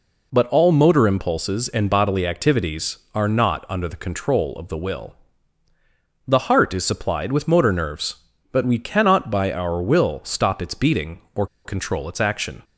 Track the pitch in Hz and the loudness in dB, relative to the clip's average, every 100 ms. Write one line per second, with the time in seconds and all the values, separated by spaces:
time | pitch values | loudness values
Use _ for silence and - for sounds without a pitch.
0 | _ _ _ 123 120 143 175 151 156 156 | _ _ _ 0 2 4 4 6 6 6
1 | 107 98 - 82 - 101 123 113 101 101 | 4 2 -2 -4 -4 -4 -2 -2 2 2
2 | 104 95 87 85 151 131 85 78 - - | 2 0 -2 0 2 2 -2 -6 -8 -10
3 | _ 107 104 110 107 78 - 92 87 82 | _ -2 0 2 0 0 -6 -6 -6 -6
4 | 95 82 - 127 73 - 90 80 92 71 | -8 -6 0 0 0 -6 -8 -6 -6 -8
5 | 53 _ _ _ _ _ _ _ _ _ | -10 _ _ _ _ _ _ _ _ _
6 | _ _ - 131 - 262 - 92 - 101 | _ _ 0 0 4 2 2 -2 -4 -4
7 | - 78 80 143 - 170 123 90 76 73 | -2 -2 -2 -2 2 4 4 2 -2 -4
8 | - - _ _ _ 131 127 117 - 202 | -10 -10 _ _ _ -2 0 -2 0 0
9 | 214 190 - 101 95 73 87 87 90 170 | 2 2 0 -2 0 -2 -2 -2 2 2
10 | 107 71 - - 104 95 87 - 143 123 | 2 -4 -8 -2 -2 -2 -8 -2 0 0
11 | 78 85 _ - 101 _ - 95 - 82 | -4 -12 _ -6 -6 _ -8 -8 -4 -6
12 | 73 - 104 104 - - _ | -6 -4 -4 -2 -10 -10 _